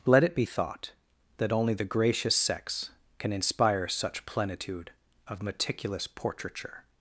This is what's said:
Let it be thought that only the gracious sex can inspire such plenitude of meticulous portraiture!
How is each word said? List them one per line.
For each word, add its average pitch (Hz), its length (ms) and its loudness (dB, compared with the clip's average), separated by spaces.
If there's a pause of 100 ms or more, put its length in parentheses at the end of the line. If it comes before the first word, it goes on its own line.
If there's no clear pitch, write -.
Let 131 180 8
it 170 120 0
be 120 100 2
thought - 500 -4 (460)
that 107 120 2
only 113 220 4
the 104 120 -2
gracious 110 520 2
sex - 540 -2 (260)
can 107 160 -2
inspire 98 540 2
such - 380 -6
plenitude 92 680 -6 (360)
of 95 140 -10
meticulous 101 640 -4
portraiture! - 760 -8 (180)